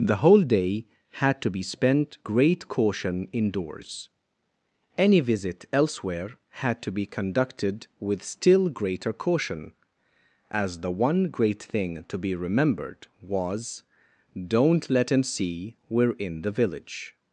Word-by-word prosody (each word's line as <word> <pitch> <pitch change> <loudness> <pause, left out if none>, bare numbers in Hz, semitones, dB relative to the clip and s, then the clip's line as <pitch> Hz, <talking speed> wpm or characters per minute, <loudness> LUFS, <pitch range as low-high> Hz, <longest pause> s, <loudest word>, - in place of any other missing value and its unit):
The 110 - +3
whole 185 - +9
day 105 - +1 0.2
had 135 0 0
to 115 - 0
be 95 0 -5
spent 135 +9 +1
great 140 +11 +2
caution 95 -5 -1
indoors; 100 -8 -5 0.9
any 190 0 +7
visit 105 - -3
elsewhere 105 - -1 0.2
had 120 -3 -3
to - - -5
be 100 0 -3
conducted 105 +1 -3
with 100 -2 -3
still 185 0 +4
greater 105 - -4
caution, 150 - -3 0.8
as 95 -5 -3
the 90 - -4
one 150 - +1
great 105 -5 0
thing 85 -7 -4
to - - -6
be 95 0 -3
remembered 90 +1 -1 0.2
was 95 +4 -5 0.5
"Don't 130 - +2
let 125 0 +2
'em 135 0 +5
see 95 -4 -5
we're 120 0 +2
in 85 -5 -7
the 105 - -2
village." 100 - -3
105 Hz, 130 wpm, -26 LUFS, 95-130 Hz, 0.9 s, whole